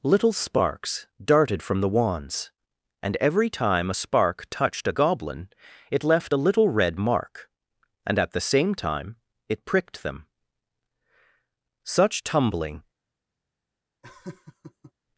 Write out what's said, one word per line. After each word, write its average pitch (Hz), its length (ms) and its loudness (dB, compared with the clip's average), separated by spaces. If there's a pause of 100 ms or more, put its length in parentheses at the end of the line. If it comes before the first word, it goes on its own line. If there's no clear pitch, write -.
Little 202 300 4
sparks - 720 -2 (180)
darted 147 380 4
from 98 180 -2
the 98 120 2
wands, 95 580 -2 (540)
and 101 140 -2
every 196 340 0
time 95 400 0
a 95 40 -2
spark - 560 0
touched - 380 -4
a 95 60 0
Goblin 92 580 -2 (420)
it 139 140 -2
left 160 300 2
a 139 100 0
little 202 260 4
red 92 300 2
mark, - 500 -2 (560)
and 104 140 0
at 87 140 -2
the 90 80 -2
same 175 340 0
time 76 400 -6 (340)
it - 160 -6
pricked - 380 -4
them. 71 240 -10 (1600)
Such - 400 0
tumbling 85 600 -2 (2250)